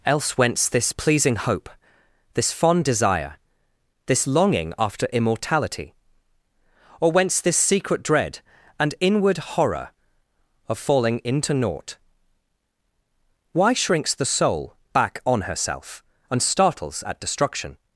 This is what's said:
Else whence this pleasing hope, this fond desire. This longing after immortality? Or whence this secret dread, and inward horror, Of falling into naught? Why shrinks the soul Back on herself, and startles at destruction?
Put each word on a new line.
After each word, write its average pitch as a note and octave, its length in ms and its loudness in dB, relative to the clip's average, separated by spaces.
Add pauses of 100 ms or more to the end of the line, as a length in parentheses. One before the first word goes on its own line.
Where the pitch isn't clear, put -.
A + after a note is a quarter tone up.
Else C#3+ 320 0
whence A#2+ 300 2
this - 260 0
pleasing C#3+ 420 2
hope, G#2 340 -4 (640)
this - 180 -2
fond E3+ 340 2
desire. G2 520 0 (720)
This - 180 2
longing C#3 540 2
after A2 340 -2
immortality? A2+ 800 -2 (1040)
Or E3 120 2
whence F#3 280 2
this F3 180 0
secret - 440 0
dread, B2+ 380 0 (400)
and D3+ 200 0
inward G3 380 2
horror, G#2+ 520 -2 (760)
Of A2+ 120 -4
falling A#2+ 440 0
into C#3 300 -2
naught? A2+ 440 -4 (1500)
Why G3+ 220 4
shrinks E3 400 0
the C3+ 120 -2
soul F2 500 0 (180)
Back A2+ 320 0
on B2 160 2
herself, E2+ 600 -8 (280)
and B2+ 100 0
startles - 640 0
at - 160 -8
destruction? G2 580 -4 (180)